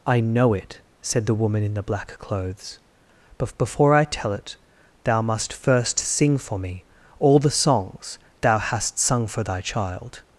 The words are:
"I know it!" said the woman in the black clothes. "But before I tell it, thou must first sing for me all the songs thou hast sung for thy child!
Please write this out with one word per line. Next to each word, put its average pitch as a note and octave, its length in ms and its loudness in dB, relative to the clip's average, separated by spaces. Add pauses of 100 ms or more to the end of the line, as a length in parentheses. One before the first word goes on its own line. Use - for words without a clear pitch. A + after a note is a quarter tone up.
"I B2 140 4
know A#2 360 4
it!" - 260 -10 (180)
said - 280 -2
the A2+ 100 2
woman G#2+ 240 2
in G#2 140 -2
the G2+ 80 -4
black - 340 -6
clothes. F#2+ 640 -8 (580)
"But - 220 -6
before C#3+ 340 4
I D3 100 6
tell - 300 -4
it, - 240 -10 (460)
thou A2+ 180 2
must A2 320 -2
first B2 460 0
sing D3 400 2
for - 180 -8
me F#2 280 -8 (340)
all C#3+ 180 6
the C#3+ 140 4
songs - 680 -2 (220)
thou A2 200 4
hast - 380 -4
sung A#2+ 300 0
for A2 160 -4
thy F#2+ 160 -4
child! F#2+ 600 -8 (160)